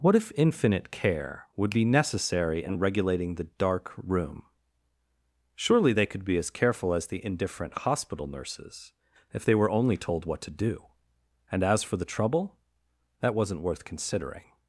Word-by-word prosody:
What 190 +5 +7
if 220 -1 +3
infinite 145 - +3
care - - -2
would 100 +1 0
be 115 +2 +3
necessary 95 - +2
in 95 -1 -4
regulating 95 -3 +1
the 85 -1 -8
"dark 95 0 -1
room," 85 -5 -3 1.1
surely 230 - +5
they 105 -2 +4
could 95 -1 -10
be 95 -2 +1
as 85 0 -1
careful 95 -4 +1
as 85 0 -1
the 95 +6 -8
indifferent 95 -4 -5
hospital 75 - -2
nurses 70 -2 -11 0.4
if - - -6
they 110 - +5
were 105 0 +5
only 110 -2 +3
told 85 -1 -3
what 80 -2 -4
to - - -11
do, - - -3 0.7
and 95 0 +1
as 105 +3 +4
for 105 - -3
the 85 -1 -6
trouble, 165 - 0 0.6
that 125 -3 +1
wasn't 100 -7 -1
worth 90 - -3
considering. - - -6
95 Hz, 165 wpm, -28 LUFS, 85-115 Hz, 1.1 s, What